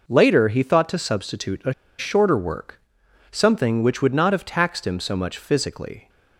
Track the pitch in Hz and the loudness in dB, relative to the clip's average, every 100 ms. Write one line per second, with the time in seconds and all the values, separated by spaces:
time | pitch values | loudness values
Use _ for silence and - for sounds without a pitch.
0 | _ 123 254 165 110 117 135 165 165 185 | _ 4 6 4 4 0 2 2 2 -6
1 | - 107 - 107 - 95 139 131 _ - | -4 -6 -6 -10 -8 -6 -6 -8 _ -12
2 | - 196 208 127 87 78 - - _ _ | -2 0 2 2 -2 -8 -12 -20 _ _
3 | _ _ _ - 214 220 120 117 117 - | _ _ _ 0 2 2 0 2 0 2
4 | 131 135 180 196 - - 175 - 98 90 | 0 2 0 0 -4 -2 -2 -2 -6 -6
5 | - 95 90 - - 143 90 - - 117 | -4 -4 -4 -8 -2 -2 -2 -10 -14 -14
6 | _ _ _ | _ _ _